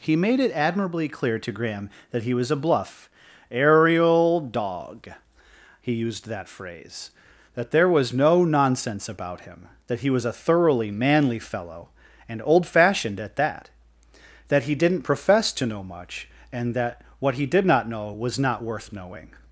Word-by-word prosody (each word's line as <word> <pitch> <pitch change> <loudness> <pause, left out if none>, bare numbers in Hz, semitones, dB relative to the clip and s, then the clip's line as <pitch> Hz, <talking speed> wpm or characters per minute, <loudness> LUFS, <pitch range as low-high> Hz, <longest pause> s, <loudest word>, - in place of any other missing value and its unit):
He 155 - +1
made 220 +11 +2
it 250 -3 +1
admirably 170 +1 -1
clear 120 -6 -3
to - - -8
Graham 100 -2 -7 0.2
that 120 -1 -5
he 125 +2 -2
was 125 0 -2
a 155 - +1
bluff 155 +3 -3 0.4
"aerial 165 +5 +5
dog" 105 - -8 0.7
he 125 - -6
used 115 -3 -5
that - - -9
phrase - - -14 0.4
that 120 -1 -8
there 160 +6 +5
was 145 -9 +2
no 155 +8 +4
nonsense 130 - 0
about 90 -5 -11
him, 85 0 -21 0.2
that 120 -1 -4
he 140 +3 -2
was 125 -2 0
a 120 - -3
thoroughly 155 -10 +2
manly 130 +3 +2
fellow 85 -5 -12 0.4
and 115 -1 -10
old 170 +3 +4
fashioned 165 - +3
at - - -11
that, - - -3 0.8
that 145 0 +2
he 150 - -2
didn't 170 +4 +1
profess 200 +9 +2
to 130 - -3
know 105 -3 -8
much, 90 -2 -13 0.2
and 120 -1 -5
that 120 -1 -4 0.2
what 135 -1 -1
he 145 +2 -2
did 185 +7 +2
not 125 -9 +3
know 105 -2 -8
was 115 +5 -6
not 125 -4 -1
worth 115 -1 -9
knowing. 90 -3 -15
130 Hz, 170 wpm, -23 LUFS, 115-165 Hz, 0.8 s, aerial